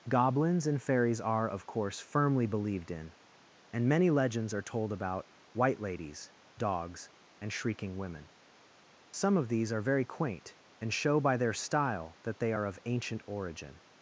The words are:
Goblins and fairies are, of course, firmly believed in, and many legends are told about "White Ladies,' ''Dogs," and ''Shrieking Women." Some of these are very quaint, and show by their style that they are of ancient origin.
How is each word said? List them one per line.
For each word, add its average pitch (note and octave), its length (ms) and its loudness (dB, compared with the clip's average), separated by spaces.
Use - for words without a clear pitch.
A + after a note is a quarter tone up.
Goblins C#3 560 4
and D3 160 2
fairies A#2+ 400 4
are, A2 260 2
of G2+ 200 -6
course, G2+ 340 -4
firmly C#3 460 2
believed G#2 440 -2
in, D#2+ 240 -8
and A#2+ 160 0
many E3+ 240 6
legends A#2 440 2
are G2+ 80 -2
told A2 320 -4
about F#2+ 340 -6
"White B2 260 2
Ladies,' E2+ 540 -8
''Dogs," F2+ 520 -4
and G#2 140 -8
''Shrieking G2+ 460 -6
Women." E2 320 -8
Some G3 240 2
of C3 140 2
these A2+ 240 2
are G#2+ 80 0
very C3+ 240 2
quaint, - 500 -6
and A2+ 140 -2
show D3 260 2
by C3+ 160 4
their A#2+ 160 2
style G#2+ 680 -2
that A2+ 180 -6
they A2+ 140 0
are G#2+ 120 0
of G2 220 -4
ancient A#2+ 400 -4
origin. E2+ 560 -8